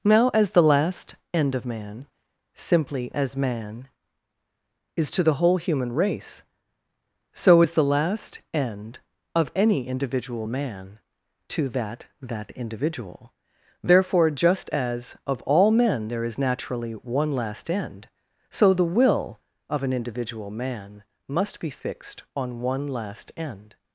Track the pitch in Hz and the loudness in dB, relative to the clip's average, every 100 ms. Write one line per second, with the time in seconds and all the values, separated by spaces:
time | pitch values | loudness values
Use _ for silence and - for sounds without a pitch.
0 | 202 214 247 220 208 185 156 143 165 - | 6 6 6 2 4 6 6 6 2 -4
1 | - - _ 170 143 127 117 113 104 107 | -14 -18 _ 0 0 0 -4 -6 -8 -12
2 | 143 _ _ _ _ - - 170 147 139 | -14 _ _ _ _ -14 0 2 2 -4
3 | 123 - 135 135 135 120 107 113 135 _ | -4 -2 -2 0 -2 -2 -6 -10 -14 _
4 | _ _ _ _ _ _ _ _ _ - | _ _ _ _ _ _ _ _ _ -4
5 | 156 - 160 139 175 180 - 143 123 123 | -2 2 2 4 4 4 0 0 0 0
6 | 202 110 - - _ _ _ _ _ _ | 0 -2 -8 -16 _ _ _ _ _ _
7 | _ _ _ - - 170 165 - 143 143 | _ _ _ 0 6 8 6 2 2 2
8 | 160 214 - - _ 156 127 104 107 123 | 0 -4 -8 -14 _ -4 -2 -6 -12 -14
9 | _ _ _ 165 147 185 220 160 123 131 | _ _ _ -2 0 2 2 2 -2 -4
10 | 131 127 123 117 110 127 143 98 95 101 | -2 -2 -4 -6 -4 -4 -4 -8 -12 -18
11 | _ _ _ _ _ - 139 123 107 120 | _ _ _ _ _ -4 -2 -2 -4 -6
12 | - _ 117 113 107 - 117 107 151 156 | -14 _ -8 -8 -8 -8 -8 -2 -4 -4
13 | 95 - 113 _ _ _ _ _ 110 180 | -10 -12 -20 _ _ _ _ _ 4 6
14 | 185 180 160 143 170 190 - 147 123 120 | 6 2 2 4 2 2 -2 -2 -2 -4
15 | 120 - - 131 - 151 208 226 240 127 | -8 -10 -4 -4 2 4 4 4 2 0
16 | 107 117 117 113 131 123 - 123 117 110 | -2 -2 -4 -2 -2 -2 -4 -6 -6 -8
17 | 120 127 151 135 110 104 - 196 120 92 | -4 -2 0 0 -2 -6 -4 -4 -4 -10
18 | - _ _ _ _ - 196 180 170 185 | -20 _ _ _ _ 2 4 4 2 4
19 | 262 120 71 - _ _ _ 147 131 127 | 4 2 -2 -12 _ _ _ -4 0 -2
20 | 117 113 117 113 104 107 131 117 101 104 | -4 -6 -6 -8 -8 -6 -6 -6 -10 -18
21 | _ _ - 147 202 - 156 - - - | _ _ -4 -2 -2 -4 -8 -6 -8 -8
22 | - - _ - 127 120 123 131 143 127 | -12 -16 _ -6 -6 -4 -2 -2 -2 -4
23 | 104 104 - - 160 101 107 - _ | -6 -10 -14 -10 -8 -10 -16 -20 _